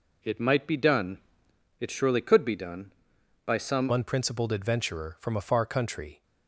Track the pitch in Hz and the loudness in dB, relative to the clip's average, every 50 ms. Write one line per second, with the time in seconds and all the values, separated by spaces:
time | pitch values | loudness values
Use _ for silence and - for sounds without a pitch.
0 | _ _ _ _ _ 110 104 - 117 127 139 143 - - 160 135 117 151 143 117 | _ _ _ _ _ -4 -4 0 2 4 4 2 2 -2 -2 2 4 4 4 4
1 | 92 92 95 - _ _ _ _ _ _ _ _ _ _ _ _ 120 - - - | 0 -2 -8 -12 _ _ _ _ _ _ _ _ _ _ _ _ -8 -8 -4 0
2 | 135 131 123 117 - - 226 208 127 120 107 90 92 87 87 92 98 98 _ _ | 0 2 2 0 4 6 6 6 6 2 -4 -4 -6 -10 -10 -10 -12 -14 _ _
3 | _ _ _ _ _ _ _ _ _ - 117 107 - - 139 131 131 131 120 123 | _ _ _ _ _ _ _ _ _ -2 -2 -2 0 -2 0 0 2 2 0 0
4 | 117 - - 131 123 - 120 120 117 110 110 98 95 113 117 117 - - 90 80 | 0 0 -2 -2 -2 -2 -2 -2 -2 -2 -2 -2 0 0 0 0 -2 -4 -6 -6
5 | 80 80 82 _ - 120 113 104 - - 123 117 110 - - 131 120 110 - - | -8 -8 -10 _ -6 -4 -2 -2 0 0 0 0 0 0 -2 -2 -2 -2 -6 -8
6 | 76 76 - _ _ _ _ _ _ | -10 -10 -14 _ _ _ _ _ _